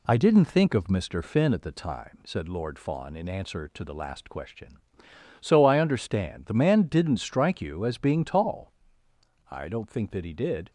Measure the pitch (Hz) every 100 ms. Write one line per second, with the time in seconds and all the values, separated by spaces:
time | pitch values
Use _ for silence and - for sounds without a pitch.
0 | - 117 196 214 160 180 196 110 92 95
1 | - 87 - 151 151 104 - - 87 64
2 | 57 - - - 82 90 80 76 - 69
3 | 67 80 87 95 92 90 73 - 87 76
4 | 71 65 - - - - - 67 _ _
5 | - - - - - 156 139 143 160 131
6 | - 107 82 62 67 110 170 214 170 160
7 | 165 117 - 131 160 - 78 78 113 127
8 | 139 156 156 185 208 - - _ _ _
9 | _ _ _ _ _ 69 76 113 107 123
10 | 101 95 85 80 123 78 90